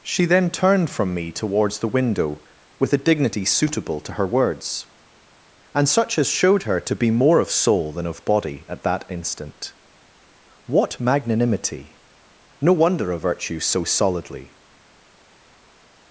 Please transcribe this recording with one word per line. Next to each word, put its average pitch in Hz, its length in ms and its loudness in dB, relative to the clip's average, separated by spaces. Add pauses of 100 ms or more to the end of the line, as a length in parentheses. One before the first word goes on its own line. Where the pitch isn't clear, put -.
She - 240 0
then 180 240 4
turned 185 400 2
from 95 240 -2
me 85 180 -4
towards 104 480 0
the 117 80 -2
window, 101 540 0 (380)
with 131 120 0
a 143 60 0
dignity 127 480 0
suitable 85 560 -2
to - 120 -12
her 101 120 0
words; 95 640 -2 (880)
and 143 120 4
such 226 300 2
as 139 100 2
showed 190 360 2
her 95 180 0
to - 140 -4
be 113 160 2
more 135 280 4
of 101 120 -2
soul 85 420 2
than 85 140 -4
of - 180 -8
body 87 440 -2
at 82 140 -10
that 90 260 -2
instant. - 640 -10 (920)
What 156 380 0
magnanimity! 117 1000 0 (640)
No 160 100 4
wonder 160 400 2
a 85 80 -2
virtue 85 400 -2
so 90 240 -2
solidly 85 760 -4 (1500)